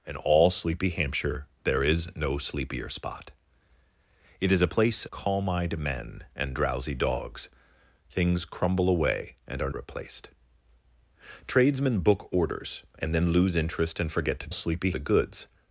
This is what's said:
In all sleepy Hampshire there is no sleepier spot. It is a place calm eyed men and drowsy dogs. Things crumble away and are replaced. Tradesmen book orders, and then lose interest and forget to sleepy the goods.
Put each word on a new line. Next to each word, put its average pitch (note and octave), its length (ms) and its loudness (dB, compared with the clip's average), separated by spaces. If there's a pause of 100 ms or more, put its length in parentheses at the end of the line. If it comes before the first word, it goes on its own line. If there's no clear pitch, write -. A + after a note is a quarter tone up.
In C#2+ 100 -8
all D2+ 340 6
sleepy F2 400 0
Hampshire C#2+ 580 -4 (160)
there C2+ 200 0
is D#2+ 320 0
no C#2+ 220 -2
sleepier C2 520 -2
spot. - 420 -4 (1080)
It F#2 120 0
is F#2 100 4
a F2 60 4
place A2+ 460 2
calm G2 380 -2
eyed F2 280 -2
men A#1+ 460 -6 (120)
and C2 200 -4
drowsy C2 400 -2
dogs. B1+ 540 -4 (600)
Things F2 360 0
crumble F#2 440 0
away D2 460 0 (120)
and C#2 140 -6
are C#2 120 -2
replaced. - 560 -8 (1160)
Tradesmen C3 540 2
book G2 320 2
orders, - 520 -2 (160)
and D#2+ 160 -2
then E2+ 160 4
lose F2+ 240 4
interest E2 440 -2
and D#2+ 120 -2
forget C#2+ 280 -2
to C#2+ 100 -10
sleepy E2+ 400 0
the C2+ 80 -4
goods. D2 480 2 (240)